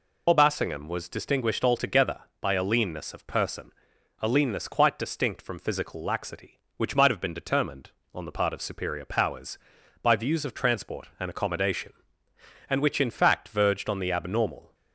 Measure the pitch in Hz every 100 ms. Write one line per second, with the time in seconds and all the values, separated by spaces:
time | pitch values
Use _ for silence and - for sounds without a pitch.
0 | _ _ - 165 147 - 101 73 76 87
1 | - 107 - 139 117 - 127 120 110 135
2 | 127 - - _ 98 95 95 120 101 78
3 | - - - 113 95 - 60 _ _ _
4 | _ _ 110 139 139 95 - - 147 -
5 | 113 - 120 95 - 90 - 95 87 82
6 | 85 110 - - - _ _ _ 110 135
7 | 135 101 90 82 - 139 95 69 - _
8 | _ 95 85 - 87 78 - - 87 76
9 | 71 - 90 65 67 - _ _ _ _
10 | 117 113 117 160 135 - 123 117 - 71
11 | - _ 90 - 101 85 98 92 - _
12 | _ _ _ _ - - - 135 143 -
13 | 127 - 170 - - 104 104 101 - 98
14 | 92 87 85 110 101 64 - _ _